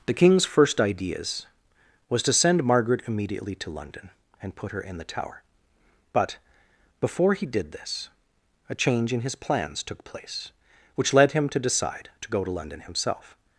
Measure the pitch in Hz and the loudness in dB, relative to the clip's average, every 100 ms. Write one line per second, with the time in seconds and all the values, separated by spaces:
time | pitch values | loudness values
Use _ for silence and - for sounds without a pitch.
0 | - - 175 185 - - 143 - 104 95 | -4 6 8 8 4 4 4 4 0 0
1 | 92 76 - - - _ _ _ _ _ | -4 -4 -6 -10 -12 _ _ _ _ _
2 | _ 123 - - 170 175 127 123 113 123 | _ 0 2 4 4 4 4 4 4 -2
3 | - 107 101 104 101 92 - 76 76 - | 0 -4 -4 -6 -8 -8 -10 -10 -12 -16
4 | 92 _ _ _ 98 - 104 101 - 85 | -20 _ _ _ -12 -8 -8 -8 -8 -10
5 | 80 - - - _ _ _ _ _ _ | -8 -8 -8 -12 _ _ _ _ _ _
6 | _ 117 95 - _ _ _ _ _ _ | _ 0 0 -6 _ _ _ _ _ _
7 | 123 - 185 196 156 107 76 - - - | -4 2 2 2 -2 -4 -4 -12 -12 -12
8 | - _ _ _ _ _ _ 135 - 120 | -12 _ _ _ _ _ _ -2 0 2
9 | 117 123 127 - - 139 78 - - - | 0 -2 -4 -8 -4 -2 -2 -8 -10 -12
10 | - - - - - _ _ _ _ - | -14 -16 -12 -14 -14 _ _ _ _ -4
11 | 127 135 139 156 143 139 123 - - - | 2 6 6 4 -2 -2 -2 -2 -4 -8
12 | - _ - 107 92 90 76 76 - - | -18 _ -6 -4 -4 -6 -8 -14 -10 -6
13 | 123 - - _ _ | -4 -6 -10 _ _